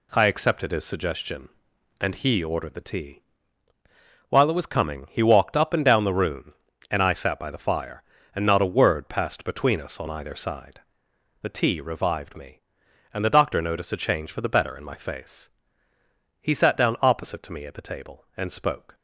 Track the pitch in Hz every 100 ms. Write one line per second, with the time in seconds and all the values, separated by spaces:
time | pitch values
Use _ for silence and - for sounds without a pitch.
0 | _ - 107 - - - 82 80 - 87
1 | 87 80 - 73 67 _ _ _ _ _
2 | 98 92 135 110 80 82 76 - - 95
3 | 71 69 _ _ _ _ _ _ _ _
4 | _ _ _ 135 147 170 - 139 80 67
5 | 69 - 113 107 - - 156 160 131 110
6 | 104 92 87 67 67 _ _ _ - 101
7 | 92 87 92 78 76 73 - 85 64 64
8 | _ _ _ 101 104 98 95 104 117 78
9 | - - 80 - - - 135 92 71 -
10 | 76 78 73 71 - 71 67 - _ _
11 | _ _ _ _ 107 - 151 80 73 80
12 | 90 80 73 - 67 - _ _ _ _
13 | _ 104 107 151 147 90 82 82 82 98
14 | - 82 78 - 113 120 - 65 73 69
15 | - 69 64 - - _ _ _ _ _
16 | _ _ _ _ - 147 160 123 120 120
17 | 131 120 - 82 - 78 73 - - 69
18 | - 69 _ - 92 - 87 71 - _